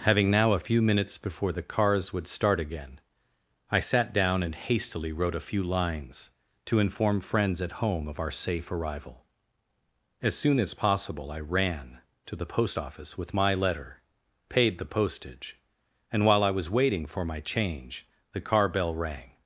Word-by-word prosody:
Having 105 Hz, -2 st, +5 dB
now 110 Hz, +1 st, +6 dB
a 95 Hz, -, +2 dB
few 115 Hz, 0 st, +2 dB
minutes 105 Hz, -3 st, +2 dB
before -, -, -3 dB
the -, -, -5 dB
cars 100 Hz, -2 st, +1 dB
would 90 Hz, -5 st, -5 dB
start 100 Hz, -4 st, +2 dB
again, 75 Hz, -4 st, -8 dB, 0.7 s
I -, -, +3 dB
sat 120 Hz, -3 st, +2 dB
down 95 Hz, -2 st, +3 dB
and 80 Hz, -2 st, -4 dB
hastily 85 Hz, -6 st, -2 dB
wrote 85 Hz, +1 st, -1 dB
a 75 Hz, -2 st, -7 dB
few 100 Hz, -, -1 dB
lines, 85 Hz, -7 st, -3 dB, 0.4 s
to 115 Hz, -, +2 dB
inform 105 Hz, +1 st, +2 dB
friends 95 Hz, -1 st, 0 dB
at 90 Hz, +5 st, -5 dB
home 90 Hz, -9 st, -1 dB
of 75 Hz, -2 st, -9 dB
our -, -, -3 dB
safe 85 Hz, -2 st, -2 dB
arrival. 75 Hz, -7 st, -6 dB, 1.0 s
As -, -, +1 dB
soon 145 Hz, -4 st, +4 dB
as 95 Hz, -, -1 dB
possible, 95 Hz, -8 st, -1 dB
I 80 Hz, -, -7 dB
ran 75 Hz, -7 st, -2 dB, 0.3 s
to -, -, -8 dB
the -, -, -6 dB
post -, -, 0 dB
office -, -, -7 dB
with -, -, -8 dB
my 100 Hz, -1 st, +3 dB
letter, 95 Hz, -2 st, -2 dB, 0.5 s
paid 115 Hz, -6 st, +4 dB
the 95 Hz, -, -9 dB
postage, 105 Hz, -3 st, -3 dB, 0.5 s
and 105 Hz, -1 st, +3 dB
while 105 Hz, -1 st, +7 dB
I 100 Hz, -, +4 dB
was 95 Hz, -4 st, -2 dB
waiting 105 Hz, -, +2 dB
for 90 Hz, +5 st, -5 dB
my 80 Hz, -2 st, -5 dB
change, 75 Hz, -, -4 dB, 0.3 s
the -, -, -4 dB
car 105 Hz, -2 st, +3 dB
bell 85 Hz, -2 st, -1 dB
rang. 80 Hz, -6 st, -6 dB
95 Hz, 175 wpm, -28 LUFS, 80-105 Hz, 1.0 s, while